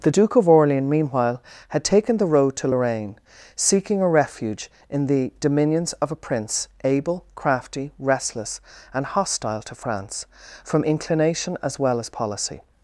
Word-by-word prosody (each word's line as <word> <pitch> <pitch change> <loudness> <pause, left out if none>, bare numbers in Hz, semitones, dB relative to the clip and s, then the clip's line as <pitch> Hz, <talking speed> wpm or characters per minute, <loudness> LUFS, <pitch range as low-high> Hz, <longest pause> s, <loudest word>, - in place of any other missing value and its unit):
The 155 - +4
Duke 205 - +4
of 240 - +6
Orleans 145 -4 +6
meanwhile 130 -5 +1 0.3
had 150 -2 -2
taken 215 +6 +3
the 205 - +3
road 140 -5 +4
to 135 - -2
Lorraine, 115 -5 -1 0.4
seeking 195 +1 +3
a 185 - +3
refuge 135 - 0 0.2
in 140 -1 -1
the 135 -2 0
dominions 150 +2 +1
of 150 +2 -3
a - - -4
prince 110 -7 -3 0.2
able, 145 +7 -1
crafty, 135 +2 -3
restless, 135 -5 -2 0.3
and 135 +1 -3
hostile 110 - -2
to - - -13
France 105 -4 -7 0.4
from 155 -1 0
inclination 160 +3 0
as 140 -1 -4
well 130 -3 +1
as 115 - -8
policy. 105 -4 -5
140 Hz, 155 wpm, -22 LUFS, 125-160 Hz, 0.4 s, of